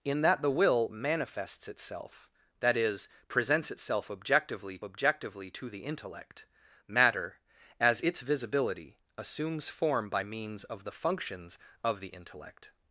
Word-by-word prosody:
In 140 +1 0
that 155 - +5
the 145 - +3
will 120 -3 +5
manifests 145 +9 -3
itself, - - -8 0.3
that 120 0 +5
is, 110 -4 0 0.2
presents - - +3
itself - - -3
objectively 95 -2 +1
objectively 100 - -1
to 125 - -8
the 100 0 -12
intellect, 150 +1 -10 0.4
matter, - - +5 0.4
as 120 -1 +6
its 170 -3 0
visibility, 135 0 -1 0.2
assumes 155 -1 -2
form 140 -10 0
by 100 -1 0
means 105 0 -8
of 100 - -10
the - - -6
functions 95 - -4 0.3
of 115 -3 0
the 95 -1 -10
intellect. 90 -1 -16
115 Hz, 135 wpm, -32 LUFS, 100-145 Hz, 0.4 s, as